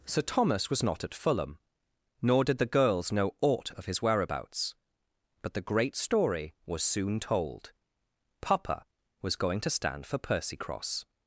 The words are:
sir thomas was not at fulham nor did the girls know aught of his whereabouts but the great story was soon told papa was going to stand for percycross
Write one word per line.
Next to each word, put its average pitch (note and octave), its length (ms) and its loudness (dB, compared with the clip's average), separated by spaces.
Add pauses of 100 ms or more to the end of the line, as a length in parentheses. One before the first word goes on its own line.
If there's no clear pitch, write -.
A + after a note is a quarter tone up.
sir - 160 0
thomas D3 480 2
was C#3 140 0
not F#2+ 200 0
at - 100 -8
fulham D#2+ 460 -2 (600)
nor B2+ 220 4
did C3 140 2
the B2+ 80 2
girls A2+ 460 2
know G2+ 300 0
aught C#3 300 2
of - 140 -14
his F#2 160 -4
whereabouts F#2 760 -2 (680)
but F2+ 120 -6
the G2 80 -2
great A2+ 340 0
story F#2+ 580 0 (120)
was E2+ 180 -2
soon G#2 380 0
told D#2+ 520 -2 (680)
papa - 440 0 (360)
was F#2+ 140 -2
going F#2+ 260 0
to E3 80 -2
stand C#2+ 360 -4
for - 120 -4
percycross - 880 -6 (200)